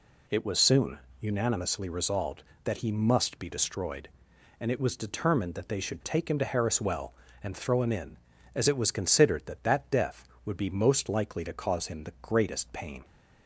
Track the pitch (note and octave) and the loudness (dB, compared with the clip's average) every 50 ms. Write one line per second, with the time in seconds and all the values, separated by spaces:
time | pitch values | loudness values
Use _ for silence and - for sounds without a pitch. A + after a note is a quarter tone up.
0 | _ - - _ _ _ G2+ G#2+ - G#2 F2 - - - C3 C#3 G#2+ - C#2 - | _ -20 -20 _ _ _ -4 -2 -2 0 2 2 6 6 6 6 4 0 -4 -12
1 | - - - - - G#2+ G#2 G2 A2 B2 A#2 F2+ F2+ - - - G2 F2+ E2 F2+ | -18 -20 -16 -8 -4 -2 -2 0 0 0 0 0 -2 -4 -4 -4 -4 -4 -2 -2
2 | F2 - G2+ G2 E2+ C#2 C#2 - - - - _ _ A#2 G#2+ - - A2+ G#2 G#2+ | -2 0 0 0 -2 -4 -6 -10 -18 -20 -20 _ _ -4 -4 -2 -2 -2 0 2
3 | G#2+ A2+ B2+ A#2 - - - - F2+ E2+ - D3 - - - G#2 F2+ D#2 C#2 C#2 | 4 4 6 4 4 0 -4 -8 -10 -8 -2 -2 -2 -2 -2 -4 -4 -4 -6 -8
4 | C#2 - - _ - _ _ _ - - - _ A2+ A2+ B2+ B2+ C3 B2 - - | -12 -16 -20 _ -20 _ _ _ -20 -20 -12 _ -4 -4 -2 0 0 -2 -2 -2
5 | - G2 - - - E3 E3 B2+ F2+ F2 E2 F#2 - - G#2+ G2 F#2 - - - | -8 -8 -8 0 2 2 2 2 0 -2 -6 -8 -6 -4 -4 -4 -4 -6 -8 -10
6 | - - - D#3+ - - D3+ C#3+ C3+ - - B2 A#2 A2+ - - A2 G2 F2 D2 | -6 -2 -2 -2 0 0 -2 -2 -2 0 0 0 2 2 0 0 0 -2 -2 -2
7 | C#2 - - - - - - - - G#2 F#2 - - - B2 B2 B2 A#2 A2+ F#2 | -6 -10 -14 -20 -20 -20 -18 -10 -10 -8 -8 -6 0 0 2 2 2 0 0 -2
8 | D2+ - - - _ _ _ _ - - - - A2+ C3+ C#3+ C3 A2+ G2+ - - | -4 -8 -14 -20 _ _ _ _ -20 -8 -4 2 2 2 2 2 0 0 0 0
9 | F#2+ - - - D3+ A2+ F2 D2 - - D#2 - - A2 B2+ C#3+ - - - B2+ | 2 2 8 8 8 6 6 -4 -4 -10 -12 -4 2 2 2 2 2 0 2 2
10 | F2+ - - - - - - - - G#2+ G2 - G2 F#2 F#2 G2 G#2+ C3 C#3 C3+ | 2 0 -4 -14 -20 -20 -20 -12 -8 -8 -4 -2 -4 -2 0 4 4 4 4 2
11 | - - G2 A2 G#2 - - F2+ E2 E2 D#2+ - - G2 F#2 E2+ - - E2+ D#2 | -2 0 -2 -2 -2 -2 -4 -6 -6 -6 -8 -6 -4 -2 -2 -2 -4 -6 -8 -10
12 | D2+ E2+ - - - - A2 A2+ G#2+ - C#2+ - - - - - - D#2+ C#2 B1+ | -10 -12 -14 -14 -6 0 2 2 2 2 -2 -6 -8 -8 -10 -12 -10 -10 -12 -14
13 | - - - - _ _ - _ _ | -16 -20 -20 -20 _ _ -20 _ _